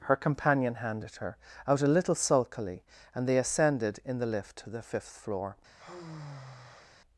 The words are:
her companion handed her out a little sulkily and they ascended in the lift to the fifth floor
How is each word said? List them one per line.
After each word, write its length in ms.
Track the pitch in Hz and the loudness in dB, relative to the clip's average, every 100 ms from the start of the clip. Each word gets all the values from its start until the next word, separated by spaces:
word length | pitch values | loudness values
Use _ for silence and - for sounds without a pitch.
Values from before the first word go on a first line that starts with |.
her 100 | - | 2
companion 600 | 135 160 139 156 139 123 | 2 2 2 2 4 2
handed 420 | 117 117 110 110 - | -2 -6 -6 -8 -8
her 200 | 90 - - - - | -10 -10 -20 -10 0
out 160 | 139 | 4
a 40 | 143 | 6
little 280 | 165 180 | 4 2
sulkily 680 | 160 - 139 120 - 101 90 _ - - | 0 4 4 2 -6 -8 -8 _ -20 -12
and 160 | 127 127 | -4 2
they 80 | 127 | 2
ascended 640 | 123 - 151 135 110 104 | 2 2 2 4 -2 -2
in 140 | - 123 | -6 -2
the 80 | |
lift 300 | 117 107 - - | -2 -2 -6 -16
to 140 | - | -12
the 100 | 113 | -12
fifth 380 | - 110 - - | -6 -6 -6 -14
floor 380 | - 98 98 98 _ - - 180 170 156 147 139 131 127 123 - - - _ | -6 -4 -6 -10 _ -20 -18 -16 -14 -14 -14 -14 -16 -20 -20 -20 -20 -20 _